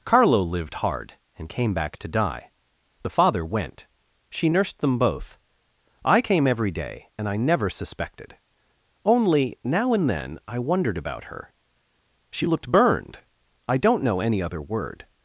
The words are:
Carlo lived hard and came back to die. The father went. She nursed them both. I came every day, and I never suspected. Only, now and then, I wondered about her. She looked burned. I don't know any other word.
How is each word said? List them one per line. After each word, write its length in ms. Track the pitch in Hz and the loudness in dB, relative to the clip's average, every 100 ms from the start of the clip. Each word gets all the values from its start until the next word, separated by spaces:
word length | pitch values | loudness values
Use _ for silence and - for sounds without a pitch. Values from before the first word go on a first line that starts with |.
Carlo 380 | - 240 220 113 | 4 6 6 6
lived 340 | 87 87 78 | 2 -2 -4
hard 380 | - 101 67 55 - _ - | -4 -4 -4 -8 -20 _ -14
and 100 | 78 | -10
came 260 | - 120 | -2 0
back 240 | 85 76 - | 0 -4 -6
to 100 | 85 | -4
die. 420 | 110 98 58 - _ _ _ _ _ | 0 0 -4 -14 _ _ _ _ _
The 60 | 92 | -4
father 360 | - 180 107 | 2 2 2
went. 400 | 82 107 78 - - _ _ _ _ | -2 -4 -4 -10 -20 _ _ _ _
She 200 | - 160 | -2 0
nursed 320 | 175 196 - | 2 -2 -2
them 180 | 143 123 | -2 2
both. 400 | 120 69 - - _ _ _ _ _ _ | 0 0 -10 -16 _ _ _ _ _ _
I 180 | - 196 | 2 2
came 260 | - 180 139 | 2 2 2
every 240 | 113 104 | 2 -2
day, 380 | 82 65 53 - - | -2 -8 -10 -16 -8
and 100 | 104 | -4
I 80 | 101 | -2
never 320 | 131 165 101 | 0 0 0
suspected. 680 | - - - 82 - - - _ _ _ _ _ _ | -4 -8 -8 -10 -10 -20 -20 _ _ _ _ _ _
Only, 540 | 202 240 214 151 131 - | 2 2 4 2 0 -4
now 300 | 120 170 254 | -4 -2 0
and 140 | 220 147 | 2 2
then, 300 | 82 65 78 - | -2 -6 -12 -8
I 140 | 120 | -6
wondered 380 | 127 185 160 85 | -2 0 0 -2
about 280 | 71 58 - | -6 -10 -12
her. 260 | - - _ _ _ _ _ _ _ _ | -16 -16 _ _ _ _ _ _ _ _
She 160 | - 170 | -4 -2
looked 260 | 160 - | -2 2
burned. 500 | 180 240 85 50 - _ _ _ _ - | 4 4 2 -4 -20 _ _ _ _ -2
I 100 | 131 | 2
don't 260 | 208 240 | 4 4
know 160 | 127 90 | 2 2
any 220 | 110 104 | 2 0
other 180 | 85 82 | -2 -6
word. 460 | 73 110 78 - - _ | -6 -6 -6 -12 -20 _